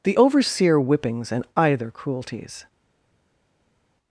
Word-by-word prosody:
THE 195 Hz, +1 st, -1 dB
OVERSEER 235 Hz, -, +4 dB
WHIPPINGS 125 Hz, -5 st, -2 dB
AND 120 Hz, +2 st, -4 dB
Either 140 Hz, -8 st, +1 dB
CRUELTIES. 130 Hz, 0 st, -10 dB
140 Hz, 90 wpm, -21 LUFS, 120-175 Hz, -, OVERSEER